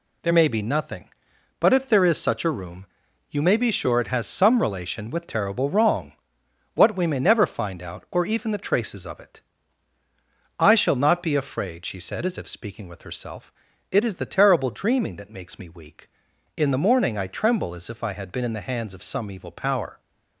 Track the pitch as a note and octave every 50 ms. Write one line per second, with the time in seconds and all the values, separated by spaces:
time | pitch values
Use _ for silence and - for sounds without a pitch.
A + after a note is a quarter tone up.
0 | _ _ _ _ - E3+ E3+ E3+ D#3+ D3 A2+ G#2+ G2+ A2+ C3+ D#3 D3+ - G#2 F2+
1 | - _ _ _ _ _ _ _ _ _ _ _ - F#3+ B3 C4 C4 - A3+ G3+
2 | F#3 F3 D#3+ - - - A2+ - - E3 C#3+ G#2 F#2 E2+ F2 F#2 F#2+ _ _ _
3 | _ _ _ _ _ _ - D3 D3+ F3 G#3 G#3+ A#3+ A#3+ - - - C3 A#2+ A#2+
4 | A#2 - C3 A#2+ A2+ - - - F#3+ A3 B3+ A#3+ D#3 A2 G2 F#2 F2+ - - -
5 | G#2 A2+ C#3 E3+ - - - A2+ G2+ G2 G2 A#2+ C3+ C#3+ E3 G#3 A#3 G#3 B2+ F#2+
6 | D2+ D2 _ _ _ _ _ _ _ _ _ _ _ _ _ - G#3 G3+ F#3+ F3+
7 | F3 E3 D3+ B2+ C3+ F3 A#3 A3+ F#3 - - - A2 G2 F#2+ F2 F2+ E2+ F2 F#2+
8 | _ _ - F3 E3+ F#3+ G#3+ A3 - A3 G#3+ G3+ - - D3 B2 A2 - - F#2+
9 | F2+ F2 D#2 - - _ - - _ _ _ _ _ _ _ _ _ _ _ _
10 | _ _ _ _ _ _ _ _ _ _ _ - D#3+ F#3 A3+ A3 - F3+ C#3+ B2
11 | C#3 D3 E3+ - - E3 C#3+ C#3+ C3 - - A#2 G2+ F2+ E2 E2 - - - F#2
12 | - - G#2 F#2+ - F#3 - - - - - - - G#2 - - G2 E2+ F2 -
13 | - F2 - - - D#2+ E2 E2+ - _ _ _ _ _ _ _ _ _ - G3
14 | A3 A#3 F3+ - B2 - - - G3+ G#3 F#3 C#3+ C3 B2+ G#2+ - - G#3+ B3+ C4+
15 | G3 A2+ F2+ E2+ - - A2 G2 F#2 - - - F#2+ E2 E2 F2 D#2 D2 _ -
16 | - _ _ _ _ _ _ _ _ _ _ - D#3 C#3 C3+ C3 D#3+ G3+ B3+ C4
17 | G#3+ B2+ G#2+ G#2 G2 F#2+ - - - A3+ B3 F#3+ A2 F2 F2 E2+ - - A#2+ -
18 | - G#2+ F#2+ G#2+ G2 F2+ - B2+ B2 A#2 A2 G#2+ - - C3 A#2+ A2+ G#2 - F2+
19 | - - - B2+ A2 G2+ G2 F#2 - E2+ - - - C3+ C3+ A#2+ F2+ - - _
20 | _ _ _ _ _ _ _ _